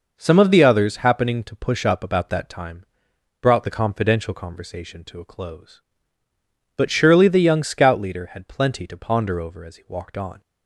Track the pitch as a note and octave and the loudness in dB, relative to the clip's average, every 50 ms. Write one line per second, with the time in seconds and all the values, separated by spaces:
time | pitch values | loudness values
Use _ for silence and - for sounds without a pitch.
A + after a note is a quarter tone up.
0 | _ _ _ _ - - D#3+ F#3+ G#3 F#3+ G3 F#3 D3 C3 A2+ G#2 G2+ G#2+ - - | _ _ _ _ 0 4 4 6 6 6 6 6 6 6 6 4 0 0 -4 0
1 | - B2 A#2+ - B2 A#2+ A#2+ A#2+ A2 - G2+ _ - - B2 - - G#2+ F#2+ - | 0 0 2 2 -2 -2 -2 -4 -8 -10 -14 _ -6 -6 -6 -2 -2 -2 -2 -2
2 | - - G2 F2+ E2+ _ - F2+ - _ - F#2 F2 E2 E2+ F2+ - _ _ _ | -4 -4 -4 -4 -4 _ -8 -8 -8 _ -16 -14 -14 -14 -16 -18 -20 _ _ _
3 | _ _ _ _ _ _ _ _ - B2 A#2+ A2+ - G2 - - A2 G#2+ G2+ - | _ _ _ _ _ _ _ _ 2 2 2 2 0 -6 -4 -2 -4 -4 -2 -2
4 | G#2+ G#2+ A2 A2+ - - F#2+ - - F2 F2 F2 F2 - - F2+ E2+ - - E2+ | 0 0 0 0 -2 -8 -10 -10 -12 -14 -14 -16 -16 -14 -14 -14 -16 -16 -18 -20
5 | D#2+ - - E2+ E2 _ - - F#2 E2+ D#2+ F2 E2+ _ - _ _ _ _ _ | -20 -18 -18 -18 -18 _ -14 -12 -12 -12 -12 -16 _ _ -20 _ _ _ _ _
6 | _ _ _ _ _ _ _ _ _ _ _ _ _ _ _ - C3+ - - - | _ _ _ _ _ _ _ _ _ _ _ _ _ _ _ -4 -4 -4 0 2
7 | - D#3 E3+ F3 G3 G3 E3+ F#3 F3 E3 D#3+ D#3 D3+ - - - C#3+ C3 A#2+ G2+ | 4 6 6 6 6 4 4 2 2 2 0 0 -2 -8 0 2 4 4 4 2
8 | G2+ F#2+ F2+ F2+ F2+ - - G2+ F#2+ _ - - C3+ C3+ C3 - F2+ - F2+ E2+ | -4 -8 -8 -10 -12 -12 -16 -18 -18 _ -4 -2 -2 -2 -2 -6 -12 -14 -14 -16
9 | - - A2+ A#2 A2 G2 F2+ F2 E2 E2 F2 F#2 E2+ E2 - - _ _ G2 F2+ | -4 -2 -2 -2 0 -2 -4 -6 -6 -10 -14 -16 -20 -20 -20 -20 _ _ -12 -12
10 | F2 - - G2+ G2 F2+ - G#2 _ _ _ _ _ | -12 -10 -12 -12 -12 -12 -14 -18 _ _ _ _ _